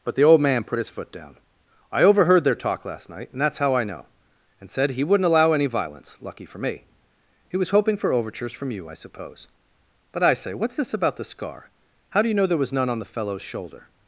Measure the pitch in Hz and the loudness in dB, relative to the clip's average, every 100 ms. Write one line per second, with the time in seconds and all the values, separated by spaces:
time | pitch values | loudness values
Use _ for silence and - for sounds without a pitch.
0 | - 120 147 160 143 127 107 117 110 - | -4 4 6 8 6 0 -2 -6 -6 -10
1 | 87 87 73 - _ _ _ _ _ 117 | -12 -14 -18 -20 _ _ _ _ _ 2
2 | 180 202 165 180 139 120 113 92 98 80 | 4 6 6 4 4 0 -2 -4 -8 -12
3 | - 87 120 127 147 - 143 127 107 80 | -14 -14 -12 -4 -4 0 0 0 -2 -8
4 | - _ _ _ _ _ 95 - 139 127 | -14 _ _ _ _ _ -10 -2 -2 0
5 | 147 196 185 160 160 151 139 113 80 73 | 2 2 4 6 4 4 0 -2 -4 -10
6 | - - - - 92 92 127 80 _ _ | -20 -14 -14 -12 -16 -6 -6 -6 _ _
7 | _ _ _ _ _ 185 180 208 208 208 | _ _ _ _ _ -6 2 2 2 0
8 | 185 127 110 - 120 - 135 104 80 76 | 0 0 -2 -6 -10 -8 -8 -6 -8 -12
9 | 95 - 80 73 - _ _ _ _ _ | -14 -12 -14 -14 -20 _ _ _ _ _
10 | _ 175 175 127 - 104 240 - 269 202 | _ 2 2 2 -2 -4 -4 -4 -4 0
11 | 180 - - - 87 65 - _ _ _ | -2 -2 -12 -8 -10 -10 -20 _ _ _
12 | _ 196 226 208 190 165 131 135 127 117 | _ 0 2 2 2 2 0 0 0 -2
13 | 104 - 104 95 - 107 90 67 - _ | -4 -6 -4 -6 -8 -10 -10 -14 -20 _